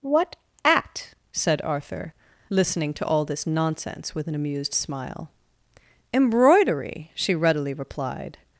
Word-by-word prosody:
"What 305 +6 +1 0.3
at?" - - +3 0.2
said 155 -4 +1
Arthur, 150 +1 -6 0.3
listening 175 -6 +1
to - - -6
all 155 -1 +2
this 145 0 -5
nonsense 160 0 -3
with 155 0 -6
an 155 - -4
amused 145 -1 -4
smile. 145 +3 -4 0.8
"Embroidery!" 250 - +4
she 190 - +1
readily 155 -4 +1
replied. 135 0 -8
160 Hz, 120 wpm, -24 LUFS, 145-180 Hz, 0.8 s, Embroidery